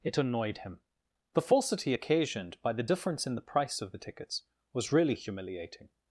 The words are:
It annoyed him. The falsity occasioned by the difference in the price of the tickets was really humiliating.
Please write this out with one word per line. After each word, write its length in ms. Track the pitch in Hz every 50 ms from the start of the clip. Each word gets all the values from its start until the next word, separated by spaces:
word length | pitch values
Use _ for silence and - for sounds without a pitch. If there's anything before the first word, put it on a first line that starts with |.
| -
It 140 | 143 -
annoyed 420 | 147 139 127 120 117 113 107 104 -
him. 200 | - 98 90 - _ _ _ _ _ _ _ _ _ _ _
The 80 | 165 -
falsity 500 | - 247 254 233 - - - - 143
occasioned 680 | 127 113 - - 151 165 156 - - 110 92 87 - _
by 100 | - 117
the 160 | 113 117 120
difference 400 | 113 180 180 - 190 160 - -
in 80 | 135 123
the 80 | 113
price 400 | - - - 143 143 131 - -
of 100 | 110 95
the 80 | - 101
tickets 440 | - 87 - - - _ - - _ _ _ _ _ _
was 220 | - 127 113 - 139
really 220 | 160 165 180 175
humiliating. 760 | - - - 98 95 95 92 92 87 85 85 - - - - _ _ _ _